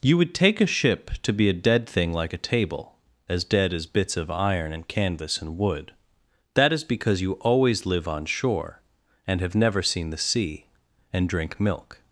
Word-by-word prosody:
You 145 +6 +6
would 175 -2 +2
take 195 +4 +5
a 215 - +6
ship 180 - +1
to - - 0
be 105 0 +3
a 100 - +4
dead 115 +6 +3
thing 85 -3 0
like 85 0 -3
a 90 - -6
table, 115 +3 -2 0.3
as 90 0 -1
dead 95 -1 +2
as 80 -1 -4
bits 100 +4 -1
of 85 0 -4
iron 90 -3 -1
and 80 +1 -10
canvas 85 -7 -2
and 80 +2 -9
wood. 100 -1 -2 0.6
That 140 +4 +6
is 160 -1 -1
because 110 - -1
you 95 +1 -2
always 120 -2 +3
live 90 -3 -2
on 75 -1 -5
shore, - - -2 0.5
and 95 -2 -1
have 90 +2 -3
never 110 -3 +3
seen 85 -2 0
the 80 - -8
sea, 95 -6 -1 0.5
and 90 -1 0
drink 85 0 -4
milk. 100 -4 -3
95 Hz, 200 wpm, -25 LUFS, 85-115 Hz, 0.6 s, You